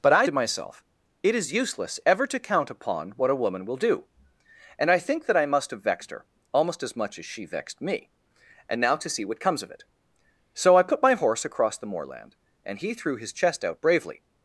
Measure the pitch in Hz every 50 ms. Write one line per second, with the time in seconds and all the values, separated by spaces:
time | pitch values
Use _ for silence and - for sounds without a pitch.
0 | - 143 147 190 139 147 143 135 120 107 - - - - - - _ _ _ _
1 | _ _ _ _ - 196 226 233 170 127 156 226 262 - - - 92 - - -
2 | _ 160 190 196 277 269 - 247 - - 208 170 143 - 131 _ - 113 90 78
3 | 80 95 107 - 127 127 139 131 120 101 92 92 92 107 131 135 220 240 156 -
4 | - _ _ _ _ _ _ _ _ _ - - - - - - 147 165 185 175
5 | - - 294 330 - - 208 170 147 143 143 143 - - 127 104 - 104 90 -
6 | - - - - - _ _ _ _ _ - 139 160 175 160 - 139 117 - 117
7 | 107 98 - - 82 - - - 95 78 - 76 - - - _ 135 180 180 -
8 | - _ _ _ _ _ _ _ _ _ - - _ - - 117 123 120 143 156
9 | - 165 - - 104 95 113 - - 190 165 131 104 - - - - _ _ _
10 | _ _ _ _ _ _ _ _ _ _ _ - - 185 180 180 180 185 302 -
11 | - 262 262 185 160 113 113 - - - - - 117 107 - - - 104 95 82
12 | 71 67 65 58 52 - _ _ _ _ _ _ _ - 101 98 - 214 233 -
13 | - 160 135 107 113 - - - - 175 165 - - 87 82 _ - 160 175 156
14 | - 85 - - _ _ _ _